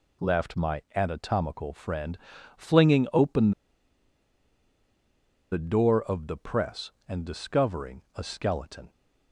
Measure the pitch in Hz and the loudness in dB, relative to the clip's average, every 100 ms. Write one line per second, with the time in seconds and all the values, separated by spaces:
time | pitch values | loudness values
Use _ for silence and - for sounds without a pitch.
0 | _ _ 92 87 - 90 80 76 _ 98 | _ _ 0 0 -2 -4 -2 -4 _ -4
1 | 95 78 - 104 78 - 76 73 - 78 | -2 -4 -2 -2 -2 -6 -10 -10 -8 -6
2 | 76 87 - - - _ - 160 156 139 | -6 -10 -14 -20 -20 _ 4 6 8 6
3 | 127 123 143 143 107 - _ _ _ _ | 4 2 2 4 2 2 _ _ _ _
4 | _ _ _ _ _ _ _ _ _ _ | _ _ _ _ _ _ _ _ _ _
5 | _ _ _ _ _ 92 82 107 117 113 | _ _ _ _ _ -6 0 2 4 2
6 | - 92 76 80 - 120 76 - - _ | 0 -6 -6 -12 -4 -4 -4 -8 -16 _
7 | - 92 82 80 - 143 127 87 65 65 | -10 -8 -8 -10 -2 0 0 -2 -10 -14
8 | _ - - - 107 80 71 - - _ | _ -12 -12 -6 -4 -4 -8 -18 -20 _
9 | _ _ _ | _ _ _